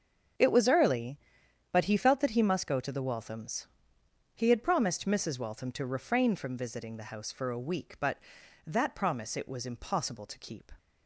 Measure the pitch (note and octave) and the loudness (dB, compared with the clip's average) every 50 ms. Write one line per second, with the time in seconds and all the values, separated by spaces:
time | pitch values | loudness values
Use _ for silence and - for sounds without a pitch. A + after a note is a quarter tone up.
0 | _ _ _ _ _ _ _ _ - - - B3 G#3 A#3 C#4+ F4+ D4 F3 C3 A#2+ | _ _ _ _ _ _ _ _ 4 6 6 6 6 6 6 6 6 4 2 0
1 | A#2 A#2+ C#3+ - _ _ _ _ _ _ _ _ _ _ - F3+ E3 F3 G#3 G3+ | -4 -8 -10 -12 _ _ _ _ _ _ _ _ _ _ 2 2 4 4 0 4
2 | - B3+ C#4 C4+ - B3 G#3+ A#3 A3 G3+ F#3+ F3+ - - C#3+ B2+ - - C3 C#3 | 6 4 4 4 2 2 2 2 2 4 2 0 0 -2 -2 -2 -2 -2 -4 -2
3 | C3 C3 A#2+ A2+ - - A2+ A2+ G#2+ A2+ - - - _ _ _ _ _ _ _ | -2 -2 -4 -4 -6 -8 -10 -10 -8 -8 -10 -10 -10 _ _ _ _ _ _ _
4 | _ _ _ _ _ _ _ - A#3 A#3 A#3+ A3+ - - F4+ D#4+ A#3 F#3 - - | _ _ _ _ _ _ _ 0 4 4 4 4 4 2 2 4 2 2 0 0
5 | - F#3+ G#3 G3+ - E3+ C3+ B2 B2 G#2+ A2 - C3 B2+ - - C#3 B2 C3 B2+ | 0 0 0 0 0 -4 -4 -4 -6 -6 -6 -6 -8 -8 -6 -4 -4 -4 -4 -6
6 | - - A#3 B3 B3+ A#3+ G3 - - B2+ B2+ A#2+ B2+ A#2 - A#2 A2+ A2+ A2+ A2 | -2 -2 0 2 2 2 2 0 -2 -6 -4 -4 -6 -6 -6 -8 -8 -8 -8 -10
7 | G#2+ G#2+ A#2 G#2+ G#2+ - - - C3 B2+ A#2+ A#2+ B2 D3 F3+ D3 - _ - _ | -8 -8 -10 -8 -8 -10 -8 -6 -4 -4 -4 -4 -4 -4 -4 -4 -6 _ -8 _
8 | C#3+ C#3 - _ - - - - - - - _ _ - D3+ A3 C#4+ - - - | -2 -2 -2 _ -12 -20 -20 -20 -20 -20 -20 _ _ -4 -2 -2 -2 -2 -2 -2
9 | G3+ F3+ D3 A#2+ G#2+ - - C#3 - - C3+ B2 A#2 B2 A#2+ - - - G3+ E3+ | -2 -2 0 -2 -6 -6 -6 -6 -6 -6 -8 -8 -6 -8 -8 -8 -4 -2 -2 -2
10 | - - B2+ G#2+ G#2+ - - - - - A#2 G2 - - - - _ _ _ _ | -2 -4 -8 -10 -12 -14 -14 -16 -12 -12 -12 -14 -12 -18 -20 -20 _ _ _ _
11 | _ | _